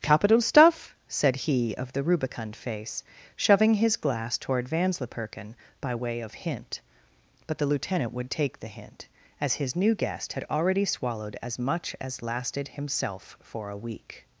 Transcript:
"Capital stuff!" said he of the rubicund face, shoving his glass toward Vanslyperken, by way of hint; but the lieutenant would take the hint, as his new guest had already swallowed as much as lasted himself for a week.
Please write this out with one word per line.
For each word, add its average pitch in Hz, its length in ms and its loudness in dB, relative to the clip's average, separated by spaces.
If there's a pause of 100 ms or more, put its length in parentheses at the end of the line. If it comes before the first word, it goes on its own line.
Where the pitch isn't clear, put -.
"Capital 202 400 4
stuff!" - 540 6 (120)
said 131 280 2
he 123 400 0
of 123 180 -6
the 139 100 0
rubicund 131 520 -2
face, 107 480 -8 (320)
shoving 214 400 6
his 214 220 2
glass 117 400 -2
toward 127 300 -2
Vanslyperken, 123 880 -2 (240)
by 127 140 -2
way 120 280 -2
of 113 120 -10
hint; - 480 -6 (640)
but - 140 -4
the 151 60 2
lieutenant 143 480 0
would 123 180 -6
take - 280 -2
the 113 80 -10
hint, - 400 -14 (320)
as 143 160 0
his 131 200 -4
new 196 180 4
guest 104 400 -4
had 135 160 -4
already 180 360 2
swallowed 110 560 -4
as - 180 -6
much 139 420 -2
as 131 200 -8
lasted 127 480 -4
himself 135 720 -6
for 104 280 -8
a 101 80 -6
week. - 480 -10 (160)